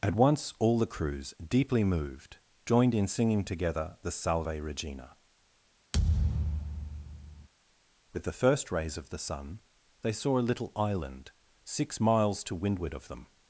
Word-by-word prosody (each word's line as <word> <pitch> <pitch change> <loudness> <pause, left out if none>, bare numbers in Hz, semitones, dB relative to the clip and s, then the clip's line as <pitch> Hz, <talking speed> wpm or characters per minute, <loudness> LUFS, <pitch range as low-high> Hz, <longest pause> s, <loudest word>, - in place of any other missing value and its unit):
At 100 - +2
once 135 +5 +5
all 115 +1 +4
the 115 - +3
crews 70 -4 -5
deeply 125 - +3
moved, 75 -8 -3 0.3
joined 120 0 +5
in 100 -3 +3
singing 110 -1 +2
together 85 -4 -3
the - - -4
Salve 80 0 -1
Regina. 75 -4 -7 3.0
With - - -7
the - - -3
first 130 -3 +3
rays 80 -2 -2
of - - -11
the - - -8
sun 75 +10 -7 0.4
they 115 - 0
saw 130 +5 +1
a - - +4
little 120 -1 -1
island, 90 -12 -3 0.3
six 150 -5 -3
miles 105 -2 +4
to 95 - -5
windward 90 -4 -2
of - - -11
them. - - -13
100 Hz, 140 wpm, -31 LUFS, 80-115 Hz, 3.0 s, once